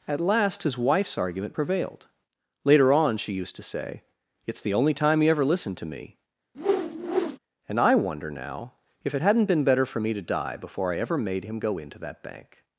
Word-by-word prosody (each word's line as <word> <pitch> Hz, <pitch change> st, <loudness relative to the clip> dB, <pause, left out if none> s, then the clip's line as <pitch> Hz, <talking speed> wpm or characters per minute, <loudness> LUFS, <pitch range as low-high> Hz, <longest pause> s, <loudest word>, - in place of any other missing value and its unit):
At 145 Hz, -1 st, -2 dB
last 200 Hz, +2 st, +2 dB
his 140 Hz, -6 st, -1 dB
wife's 145 Hz, +11 st, +1 dB
argument 95 Hz, +3 st, -4 dB
prevailed. 180 Hz, +4 st, -3 dB, 0.6 s
Later 140 Hz, -2 st, +7 dB
on 145 Hz, -7 st, +4 dB
she 105 Hz, -, -5 dB
used 95 Hz, -1 st, -5 dB
to -, -, -12 dB
say: -, -, -6 dB, 0.4 s
'It's -, -, -7 dB
the 100 Hz, -2 st, -3 dB
only 145 Hz, +8 st, +3 dB
time 150 Hz, +2 st, +3 dB
he 155 Hz, -, +5 dB
ever 150 Hz, -4 st, +3 dB
listened 170 Hz, +5 st, 0 dB
to -, -, -8 dB
me; -, -, -12 dB, 1.5 s
and -, -, -2 dB
I -, -, +6 dB
wonder 75 Hz, +1 st, -2 dB
now 70 Hz, -, -10 dB, 0.3 s
if -, -, -3 dB
it 140 Hz, -, -1 dB
hadn't 210 Hz, +5 st, +4 dB
been 170 Hz, -7 st, +2 dB
better 130 Hz, -1 st, +4 dB
for 115 Hz, -, -5 dB
me 110 Hz, +1 st, -1 dB
to 105 Hz, -2 st, -5 dB
die 85 Hz, -, -3 dB
before 95 Hz, -2 st, -4 dB
I 85 Hz, -, -3 dB
ever 165 Hz, -, -1 dB
made 95 Hz, -6 st, -3 dB
him 110 Hz, +2 st, -7 dB
go 110 Hz, -1 st, -2 dB
into 75 Hz, -2 st, -13 dB
that -, -, -11 dB
bank.' -, -, -16 dB
135 Hz, 200 wpm, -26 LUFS, 100-155 Hz, 1.5 s, Later